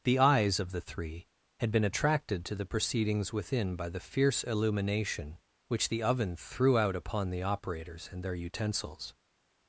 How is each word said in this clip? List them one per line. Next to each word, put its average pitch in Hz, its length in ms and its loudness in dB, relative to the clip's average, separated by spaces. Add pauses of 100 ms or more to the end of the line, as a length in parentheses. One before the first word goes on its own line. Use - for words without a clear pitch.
The 127 140 4
eyes 127 420 6
of 92 120 -2
the 92 100 -2
three 80 460 -8 (320)
had 120 100 0
been 107 140 4
attracted 107 640 0
to - 100 -6
the 98 100 -4
proceedings 107 680 0
within 95 440 -2
by 87 140 -6
the 90 100 -6
fierce - 440 0
illumination 104 960 0 (300)
which - 220 -2
the 113 120 -2
oven 110 340 0
threw 127 400 2
out 104 200 2
upon 95 340 -2
the 90 140 -2
operators 85 680 -4
and 92 120 -6
their 92 120 -2
utensils. - 800 -6 (560)